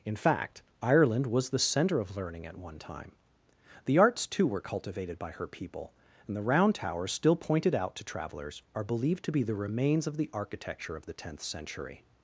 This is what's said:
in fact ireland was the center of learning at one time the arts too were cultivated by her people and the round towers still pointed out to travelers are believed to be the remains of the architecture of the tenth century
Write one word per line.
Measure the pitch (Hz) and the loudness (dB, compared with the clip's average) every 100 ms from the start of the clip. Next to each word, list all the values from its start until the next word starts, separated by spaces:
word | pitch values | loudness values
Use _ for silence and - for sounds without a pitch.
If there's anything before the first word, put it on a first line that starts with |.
in | 107 | -6
fact | 107 165 - - - _ _ | 4 4 4 -2 -10 _ _
ireland | 117 151 139 110 135 | 4 6 6 4 2
was | 123 127 | 0 0
the | 127 | 0
center | - 139 180 156 | 2 2 2 2
of | 92 98 | -2 -6
learning | 90 85 | -6 -8
at | 82 92 | -12 -12
one | 87 78 | -12 -12
time | - 73 76 _ _ _ _ _ _ - | -12 -12 -12 _ _ _ _ _ _ -8
the | - 143 | 2 6
arts | 220 - | 6 4
too | - - 165 | -6 2 2
were | 98 | 2
cultivated | - 101 - 98 90 82 | -4 -4 -4 -6 -6 -6
by | 85 | -10
her | - 85 | -8 -10
people | - 90 80 - _ _ - - | -8 -10 -10 -12 _ _ -18 -8
and | |
the | 104 | -2
round | 104 147 208 202 | 4 6 4 2
towers | 95 85 95 | -4 -4 -4
still | - 151 170 | 2 4 4
pointed | - 156 180 | 2 2 2
out | 131 92 - | 0 -2 -6
to | |
travelers | - 85 78 76 73 - _ | -10 -8 -8 -8 -10 -12 _
are | 110 | -8
believed | 101 117 135 180 - | -2 0 0 0 -2
to | |
be | 151 | -2
the | 110 | 0
remains | 101 104 113 139 160 156 | -2 -2 0 2 2 0
of | 151 | -4
the | 151 | -4
architecture | 104 104 - - 80 - 80 | -4 -6 -8 -8 -10 -8 -10
of | |
the | 80 | -10
tenth | - 82 76 | -12 -12 -12
century | - 82 78 - 67 - _ _ | -10 -10 -10 -10 -10 -12 _ _